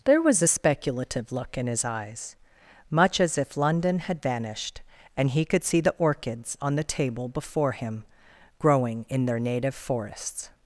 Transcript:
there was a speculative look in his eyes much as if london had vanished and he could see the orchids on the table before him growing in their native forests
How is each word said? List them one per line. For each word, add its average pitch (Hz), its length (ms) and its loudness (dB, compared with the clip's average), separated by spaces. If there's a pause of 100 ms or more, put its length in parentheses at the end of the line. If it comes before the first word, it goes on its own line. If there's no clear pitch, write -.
there 302 180 6
was 294 200 4
a 170 60 4
speculative 127 880 0
look 127 240 -6
in 123 100 -2
his 117 160 -2
eyes 110 540 -8 (520)
much 170 300 4
as 175 180 2
if 139 200 -2
london 165 420 2
had 165 240 -6
vanished 117 600 -4 (360)
and 135 140 2
he 156 120 0
could 170 220 0
see 170 160 2
the 160 160 2
orchids 143 640 -2
on 143 140 0
the 147 80 0
table 123 460 -4
before 143 420 -2
him 110 320 -6 (560)
growing 123 500 2
in 131 160 0
their 120 140 0
native 123 340 0
forests - 760 -6 (160)